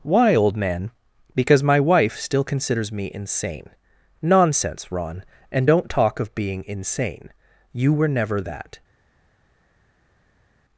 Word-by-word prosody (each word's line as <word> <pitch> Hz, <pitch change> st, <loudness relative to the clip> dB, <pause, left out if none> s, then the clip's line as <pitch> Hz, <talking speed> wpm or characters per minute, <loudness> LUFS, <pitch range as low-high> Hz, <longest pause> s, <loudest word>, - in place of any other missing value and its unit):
"Why, 210 Hz, -, +4 dB
old 105 Hz, -, +3 dB
man?" 95 Hz, 0 st, -3 dB, 0.5 s
"Because 130 Hz, +2 st, +5 dB
my 145 Hz, 0 st, +4 dB
wife 155 Hz, -6 st, +3 dB
still 135 Hz, -1 st, -1 dB
considers 125 Hz, -6 st, -3 dB
me 100 Hz, -3 st, -7 dB
insane." 100 Hz, 0 st, -5 dB, 0.5 s
"Nonsense, 175 Hz, -, +2 dB
Ron! 90 Hz, 0 st, -7 dB, 0.3 s
And 130 Hz, -1 st, 0 dB
don't 160 Hz, +5 st, +3 dB
talk 110 Hz, +3 st, +1 dB
of 115 Hz, -2 st, -6 dB
being 95 Hz, -3 st, -5 dB
insane. 100 Hz, -2 st, -6 dB, 0.4 s
You 130 Hz, +4 st, +2 dB
were 155 Hz, +1 st, +2 dB
never 110 Hz, -8 st, -1 dB
that. 85 Hz, -5 st, -12 dB
120 Hz, 125 wpm, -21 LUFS, 100-145 Hz, 0.5 s, Because